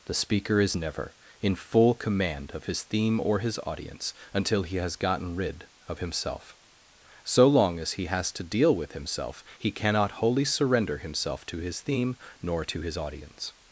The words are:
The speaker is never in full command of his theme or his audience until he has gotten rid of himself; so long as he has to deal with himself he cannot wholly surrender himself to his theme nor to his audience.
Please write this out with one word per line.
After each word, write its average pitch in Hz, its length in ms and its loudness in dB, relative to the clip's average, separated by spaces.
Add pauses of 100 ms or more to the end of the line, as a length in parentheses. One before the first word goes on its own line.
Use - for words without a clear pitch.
The - 80 -4
speaker 104 460 2
is 101 160 4
never 80 400 -4 (260)
in 98 140 2
full 113 400 6
command 90 580 -2
of 78 120 -8
his - 180 -4
theme 110 380 0
or 104 200 2
his 110 240 -2
audience - 500 -8 (180)
until 98 300 0
he 87 140 -4
has 87 200 -2
gotten 90 400 -2
rid 85 320 -6 (200)
of 85 100 -6
himself; - 580 -6 (680)
so 127 220 8
long 104 320 4
as 80 140 -4
he 95 140 -4
has 92 260 -2
to - 100 -8
deal 110 320 2
with 78 180 -4
himself 69 520 -8 (140)
he - 140 -2
cannot 104 400 2
wholly 127 320 0
surrender 120 540 2
himself 76 500 -6
to 87 100 -6
his 85 240 -6
theme 123 340 -2 (260)
nor 85 220 -2
to 82 180 -6
his 82 140 -4
audience. 76 580 -10 (180)